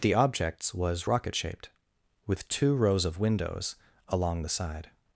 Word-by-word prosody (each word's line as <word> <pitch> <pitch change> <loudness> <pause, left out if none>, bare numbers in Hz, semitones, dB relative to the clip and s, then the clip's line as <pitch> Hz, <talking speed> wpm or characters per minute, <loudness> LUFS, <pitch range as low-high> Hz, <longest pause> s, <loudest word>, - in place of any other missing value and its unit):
The 105 -3 +4
objects 120 -10 +2
was 90 +2 -1
rocket 120 +3 +1
shaped, - - -4 0.6
with - - -2
two 140 0 +4
rows 100 -7 +4
of 90 0 -3
windows 105 -5 -1 0.3
along 85 -3 0
the 80 - -6
side. 80 -3 -3
90 Hz, 150 wpm, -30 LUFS, 85-110 Hz, 0.6 s, The